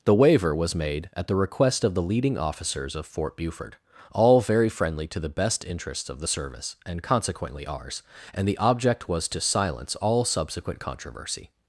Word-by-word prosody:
The 105 - +7
waiver 135 - +7
was 85 +2 0
made 75 +1 -4
at 90 0 -6
the 100 - +1
request 110 +9 +2
of 115 -5 +3
the 90 - 0
leading 120 +9 +1
officers 75 -5 -4
of - - -7
Fort - - -6
Buford, 85 0 -8 0.4
all 125 +4 +8
very 115 0 +4
friendly 80 -7 -3
to 85 - -7
the 80 -2 -5
best - - 0
interests 85 -1 -7
of - - -10
the - - -7
service 70 -2 -3
and 85 -1 -7
consequently 75 -3 -2
ours, 65 -3 -8 0.3
and 95 +1 -1
the 100 - +1
object 120 -1 +2
was 80 -3 0
to - - -5
silence - - 0
all 115 +4 +2
subsequent - - -2
controversy. - - -8
90 Hz, 185 wpm, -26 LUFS, 80-115 Hz, 0.4 s, all